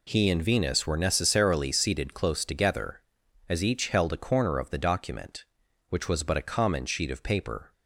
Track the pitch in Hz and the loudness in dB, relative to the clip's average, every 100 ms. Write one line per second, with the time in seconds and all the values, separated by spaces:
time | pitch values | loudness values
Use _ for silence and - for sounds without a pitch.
0 | - 110 101 85 82 120 73 67 - 78 | 0 2 4 2 2 2 2 -2 0 0
1 | 92 - 85 107 101 80 69 65 - 92 | 0 2 2 4 4 2 0 0 0 0
2 | 69 - 90 78 - - 98 - 50 - | -4 -2 -2 0 -4 0 0 0 -8 -10
3 | _ _ _ _ - 85 104 127 - 101 | _ _ _ _ -4 0 0 0 0 2
4 | 85 - - 131 110 69 65 73 85 90 | 2 -2 0 0 2 0 -2 -2 0 0
5 | - 57 50 - - _ _ _ _ - | -4 -10 -12 -16 -18 _ _ _ _ -4
6 | - 82 78 76 - - 110 76 64 - | 0 -2 0 -2 -2 0 2 0 -2 -4
7 | 76 65 - 101 58 53 - _ | -4 -4 -2 -2 -2 -10 -12 _